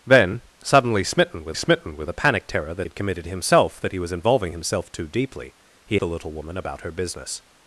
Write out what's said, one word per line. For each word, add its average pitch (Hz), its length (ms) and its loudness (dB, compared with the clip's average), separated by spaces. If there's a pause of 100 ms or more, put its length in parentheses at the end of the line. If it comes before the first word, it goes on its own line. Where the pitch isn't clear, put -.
Then, 120 360 6 (220)
suddenly 120 400 4
smitten 101 400 0
with 80 140 -8
smitten - 420 0
with 76 140 -8
a 85 40 -8
panic 123 340 0
terror 82 280 -4
that 90 140 -6
had - 120 -8
committed 90 300 -4
himself, 92 560 2
that 98 100 -4
he 95 80 -6
was 87 120 -4
involving 92 420 0
himself 85 400 -4
too 85 160 -8
deeply, 76 460 -6 (320)
he 104 120 0
the 92 80 0
little 82 260 -6
woman 78 240 -10
about 76 240 -8
her 87 100 -8
business. 82 520 -8 (240)